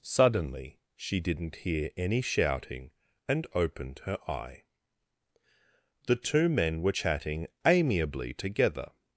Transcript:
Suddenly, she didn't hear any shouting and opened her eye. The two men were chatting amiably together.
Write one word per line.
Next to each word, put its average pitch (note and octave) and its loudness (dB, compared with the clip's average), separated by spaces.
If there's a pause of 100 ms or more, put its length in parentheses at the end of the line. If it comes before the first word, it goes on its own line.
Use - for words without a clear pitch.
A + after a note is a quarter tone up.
Suddenly, D2+ 2 (160)
she - -4
didn't E2 -2
hear D#2 -2
any G2 0
shouting C2 -2 (360)
and D#3 -2
opened D2+ -2
her F#2+ -4 (100)
eye. C2 -8 (1400)
The A#2+ 6
two D#3+ 2
men E2 2
were F#2 4
chatting D#2+ -2 (180)
amiably E2 2
together. G2 -2 (240)